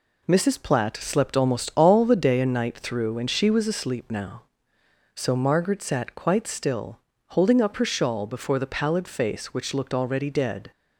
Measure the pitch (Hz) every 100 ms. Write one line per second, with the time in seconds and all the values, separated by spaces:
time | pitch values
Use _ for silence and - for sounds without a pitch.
0 | _ _ - 185 285 - - 131 107 -
1 | - 147 131 135 131 123 - - 165 214
2 | 233 220 143 123 131 123 117 - - 120
3 | 110 117 123 - 208 220 220 214 127 123
4 | - 110 98 110 _ _ _ _ _ _
5 | _ - - 127 131 160 175 202 - 135
6 | 120 - - 208 - - 147 120 - 113
7 | _ _ _ - 190 247 208 - 233 -
8 | 143 113 104 123 - 135 127 - 147 175
9 | 180 - 110 113 - 127 - 135 127 131
10 | 127 135 143 143 123 101 110 _ _